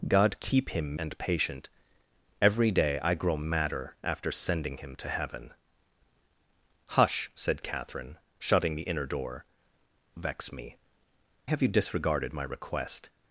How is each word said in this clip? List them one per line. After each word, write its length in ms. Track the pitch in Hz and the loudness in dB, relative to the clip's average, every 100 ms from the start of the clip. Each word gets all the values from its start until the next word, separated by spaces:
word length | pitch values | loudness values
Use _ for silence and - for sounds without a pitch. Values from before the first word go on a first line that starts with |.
| - | 4
"God 320 | 98 104 - | 4 4 2
keep 300 | - 135 131 | 2 2 2
him 300 | 87 76 76 | -4 -2 -4
and 220 | 80 - | -6 -6
patient! 500 | - 85 - 67 - _ _ _ _ _ _ _ | -2 0 0 -6 -14 _ _ _ _ _ _ _
Every 300 | 101 107 113 | 4 6 4
day 260 | 90 76 69 | 4 2 2
I 120 | 82 | 0
grow 200 | 87 87 | 2 2
madder 640 | 78 78 80 76 69 67 - | 0 0 0 0 -4 -8 -6
after 260 | - 78 80 | -6 -2 -2
sending 460 | - - 85 73 67 | 0 2 0 -2 -6
him 180 | 67 | -10
to 140 | 67 76 | -8 -6
heaven!" 440 | 78 73 60 58 - _ _ _ _ _ _ _ _ _ _ _ _ | -4 -4 -8 -12 -20 _ _ _ _ _ _ _ _ _ _ _ _
"Hush!" 440 | - - 113 - - | -2 4 4 2 -8
said 260 | - - 76 | -4 -2 -2
Catherine, 580 | - 69 - 69 64 80 _ _ | -4 -8 -8 -10 -10 -16 _ _
shutting 380 | - 95 82 76 | 2 4 4 -2
the 60 | |
inner 220 | 85 80 | -4 -4
door. 400 | 67 71 64 62 - _ _ _ _ _ _ - | -2 -4 -4 -8 -14 _ _ _ _ _ _ -6
"Vex 340 | 82 - - | -6 -4 -8
me. 240 | 64 58 - _ _ _ _ _ _ | -8 -12 -16 _ _ _ _ _ _
Have 180 | - 156 | -4 2
you 60 | 127 | 4
disregarded 640 | 101 - 87 80 73 65 | 4 2 0 0 0 0
my 100 | 76 | -4
request? 680 | 67 64 - 73 64 - - _ _ | -6 -8 -6 -4 -4 -6 -8 _ _